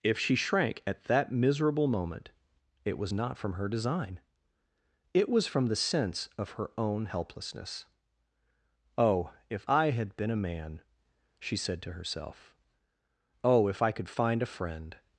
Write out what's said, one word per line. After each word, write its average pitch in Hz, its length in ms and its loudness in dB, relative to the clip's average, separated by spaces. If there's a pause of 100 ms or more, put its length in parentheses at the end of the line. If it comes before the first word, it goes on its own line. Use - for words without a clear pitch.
If 107 140 2
she - 180 2
shrank - 500 0
at - 200 -4
that 131 260 2
miserable 143 560 2
moment, 90 440 -2 (540)
it 104 120 -2
was 98 160 -4
not 117 260 -2
from 98 160 -4
her 101 160 -4
design 113 520 -4 (920)
it 190 160 4
was 233 180 4
from 131 200 2
the 110 80 2
sense 110 640 -2
of 104 140 -6
her - 260 -6
own 107 300 -2
helplessness. - 800 -8 (1120)
"Oh, 101 360 4 (160)
if 104 180 -6
I 151 240 4
had 113 260 -4
been 107 140 -2
a 113 60 0
man!" 80 440 -4 (580)
she - 180 -6
said 90 260 -4
to 90 100 -10
herself. - 640 -12 (840)
"Oh, 120 240 8
if 98 160 0
I 110 80 4
could 101 180 -6
find 117 320 2
a - 60 0
friend!" 82 500 -6 (220)